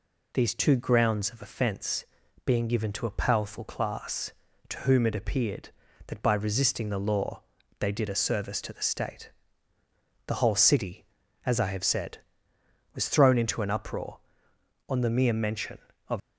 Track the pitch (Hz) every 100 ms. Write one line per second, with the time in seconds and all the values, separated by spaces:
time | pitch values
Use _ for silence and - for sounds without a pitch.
0 | _ _ _ - 117 - - 131 - 120
1 | 117 107 101 - - - 120 98 - -
2 | - _ _ - - 120 117 117 107 -
3 | 110 - - 113 104 - 110 - 107 104
4 | - - - - _ _ _ - 127 131
5 | 117 104 - 135 113 98 - _ _ _
6 | - 110 120 104 104 110 139 - 107 101
7 | 101 104 - - _ _ _ _ 104 104
8 | 104 98 - 107 101 104 - - - -
9 | - - - _ _ _ _ _ _ _
10 | _ _ - 113 120 101 - 135 95 -
11 | _ _ _ _ - 120 98 95 - 104
12 | 87 - _ _ _ _ _ _ _ -
13 | - - 135 123 117 - 101 107 - 101
14 | - - _ _ _ _ _ _ - 131
15 | 120 120 127 110 107 107 - 107 _ _
16 | _ 110 _